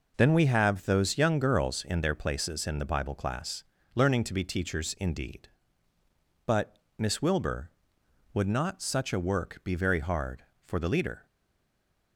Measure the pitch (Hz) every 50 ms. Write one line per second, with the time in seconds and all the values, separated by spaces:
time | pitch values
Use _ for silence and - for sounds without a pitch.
0 | _ _ _ - 113 147 160 165 165 135 123 113 107 104 101 95 - - 98 98
1 | 98 95 - - 147 165 160 147 127 135 131 87 67 65 62 - - - 92 85
2 | 80 78 76 - - 80 71 69 - - 80 - - - 76 73 73 69 78 71
3 | 69 71 69 - - 69 62 60 - - - - - _ _ _ _ _ _ 117
4 | 131 139 131 120 110 - 90 95 92 - - 98 85 - - 80 78 - - _
5 | 98 87 76 71 65 58 - - - _ _ _ _ _ _ _ _ _ _ _
6 | _ _ _ _ _ _ _ _ _ - 113 107 - - _ _ _ _ _ -
7 | 110 104 - - 135 160 196 175 98 73 60 62 76 - _ _ _ _ _ _
8 | _ _ _ _ _ _ - 101 101 98 107 127 160 190 185 _ - - - -
9 | 131 - - 95 87 90 98 92 85 - - - _ 95 92 85 95 95 92 80
10 | 71 85 87 78 67 65 64 - - _ _ _ _ - - 92 78 85 123 185
11 | - - 57 - _ _ _ _ _ _ _ _ _ _ _ _ _ _ _ _
12 | _ _ _